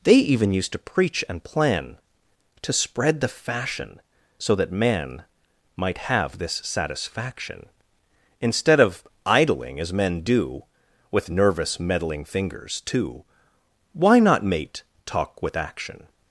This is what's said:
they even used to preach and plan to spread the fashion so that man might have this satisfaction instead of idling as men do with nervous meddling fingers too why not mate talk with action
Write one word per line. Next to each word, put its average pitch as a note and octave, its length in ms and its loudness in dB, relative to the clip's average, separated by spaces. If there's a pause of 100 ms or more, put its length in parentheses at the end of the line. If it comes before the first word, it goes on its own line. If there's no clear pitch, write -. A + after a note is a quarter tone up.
they G#3+ 120 8
even A2+ 380 4
used F#2+ 180 -2
to - 80 -8
preach - 500 -2
and F2 140 -8
plan G#2 540 -2 (640)
to C3+ 100 -4
spread D3 480 0
the B2+ 60 -2
fashion - 720 -10 (380)
so - 160 0
that F#2 160 -2
man F#2 540 -2 (500)
might F#2 240 -4
have F#2 400 -2
this F2 240 -6
satisfaction - 1040 -8 (720)
instead C#3+ 400 4
of G2+ 280 4 (180)
idling F2 540 2
as E2+ 140 -6
men F#2 280 0
do E2 420 0 (480)
with G2+ 180 -2
nervous F2+ 500 2
meddling E2 460 -2
fingers - 560 -6
too C#2+ 440 -4 (680)
why G3+ 260 6
not F#3 240 4
mate E2+ 400 -4 (220)
talk - 360 -4
with D#2+ 140 -4
action - 520 -8 (240)